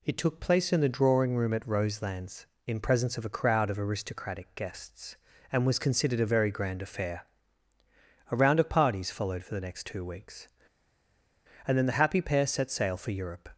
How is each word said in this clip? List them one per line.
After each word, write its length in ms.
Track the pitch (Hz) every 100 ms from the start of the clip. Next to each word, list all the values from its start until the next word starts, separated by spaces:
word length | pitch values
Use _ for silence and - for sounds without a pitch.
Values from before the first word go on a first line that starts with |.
It 140 | - -
took 220 | 165 -
place 340 | - 180 175
in 80 | 170
the 80 | 143
drawing 460 | 123 135 131 127
room 180 | 123 113
at 140 | 113 110
Roselands, 800 | 104 107 101 101 92 92 - - _
in 140 | - 110
presence 400 | - 120 117 -
of 60 |
a 100 | 110
crowd 340 | - 123 110 104
of 80 | 101
aristocratic 760 | 101 104 - - - 92 -
guests, 600 | - 95 - - - - - _ - -
and 120 | 131
was 140 | 127 123
considered 420 | 139 123 135 120
a 60 |
very 240 | 110 113 107
grand 320 | 101 98 92
affair. 460 | 95 - 90 85 - _ _ _ _ _ _ _ _ _ _
A 40 |
round 240 | 117 135 156
of 80 | 151
parties 440 | 165 139 101 92
followed 320 | - 101 90
for 100 | -
the 80 | 101
next 240 | 92 -
two 180 | - 98
weeks, 440 | 90 87 - - - _ _ _ _ _ _ _ _ _ _ - -
and 100 | 131
then 100 | 131
the 120 | 120
happy 220 | 151 185
pair 260 | - 139 139
set 240 | - 131
sail 260 | - 98 92
for 140 | -
Europe. 360 | 95 90 85 -